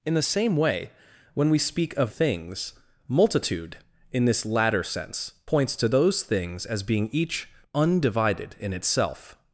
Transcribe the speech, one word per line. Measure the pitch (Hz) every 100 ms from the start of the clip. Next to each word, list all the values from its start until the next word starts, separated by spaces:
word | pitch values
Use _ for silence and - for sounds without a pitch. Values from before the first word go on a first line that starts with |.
In | -
the | 160
same | - 202 233 156
way, | 156 90 - - - - -
when | - 147
we | 156
speak | - - 165
of | - 117
things, | - 156 90 82 95 - - _ _ -
multitude | 135 220 135 - 85 82 - _ _ _
in | 127
this | 123 110
latter | 110 113 113 104
sense | 85 - 80 - - _
points | - 156 135 -
to | 113
those | 127 175 190
things | - 101 87 87
as | - 110
being | 98 107 110
each | 151 165 - - - _
undivided | 147 160 180 139 107 110 101 98 -
in | 101
itself. | 92 - - 92 65 - - _